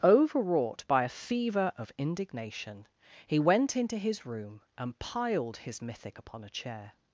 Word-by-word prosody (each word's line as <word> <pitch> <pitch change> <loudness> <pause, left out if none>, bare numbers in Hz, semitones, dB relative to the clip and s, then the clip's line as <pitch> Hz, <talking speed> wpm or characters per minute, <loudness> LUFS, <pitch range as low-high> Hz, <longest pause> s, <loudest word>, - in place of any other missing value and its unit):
Overwrought 200 - +6
by 130 -2 +6
a 125 - -4
fever 230 -6 0
of 115 -2 -10
indignation, 115 - -5 0.4
he 155 - +2
went 195 - +6
into 235 -3 0
his 215 0 -2
room 105 -3 -9
and 125 -1 -7
piled 225 - -2
his 120 -4 -9
mythic 115 -3 -11
upon 110 +1 -14
a 100 - -15
chair. 105 -4 -9
135 Hz, 150 wpm, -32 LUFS, -, 0.4 s, Overwrought